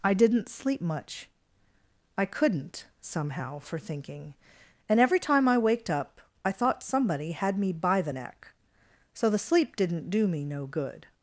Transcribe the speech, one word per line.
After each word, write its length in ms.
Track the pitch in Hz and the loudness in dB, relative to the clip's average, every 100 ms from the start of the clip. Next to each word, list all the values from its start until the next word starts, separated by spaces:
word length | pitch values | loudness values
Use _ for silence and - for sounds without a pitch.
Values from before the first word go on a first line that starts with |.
I 100 | 196 | 2
didn't 360 | 196 226 233 - | 4 6 4 -2
sleep 320 | - 269 277 | -6 -4 -2
much. 480 | 170 156 - - - _ _ _ _ _ _ _ _ - | -2 -4 -8 -16 -16 _ _ _ _ _ _ _ _ -4
I 80 | |
couldn't, 640 | 196 - 302 170 147 - - _ | -4 2 2 2 -4 -14 -18 _
somehow, 580 | - 165 147 135 127 143 | -6 -4 -4 -6 -8 -10
for 200 | - 160 | -8 -10
thinking. 540 | - 147 - 147 147 - _ - - _ - | -8 -10 -10 -14 -14 -18 _ -20 -20 _ 0
And 100 | 220 | 4
every 200 | 254 359 | 4 2
time 280 | - 277 254 | 2 4 4
I 100 | 247 | 4
waked 320 | 220 233 - | 2 2 0
up 320 | 147 - _ _ _ | -2 -4 _ _ _
I 80 | 190 | -4
thought 320 | - 247 - | 0 0 0
somebody 500 | - 269 240 143 156 | -2 0 0 -2 -4
had 260 | 160 196 196 | -4 -2 0
me 120 | 196 | -2
by 300 | 165 180 196 | 0 0 2
the 120 | 156 | 0
neck. 420 | 127 123 - - _ _ _ _ _ _ | -6 -10 -14 -20 _ _ _ _ _ _
So 160 | - 226 | 0 2
the 100 | 208 | 2
sleep 360 | - 339 294 | 2 2 2
didn't 360 | - 180 170 156 | 0 0 0 -2
do 160 | 208 208 | 0 2
me 180 | 160 | 0
no 220 | 143 143 135 | -4 -6 -4
good. 400 | 156 135 - - _ | -4 -4 -8 -20 _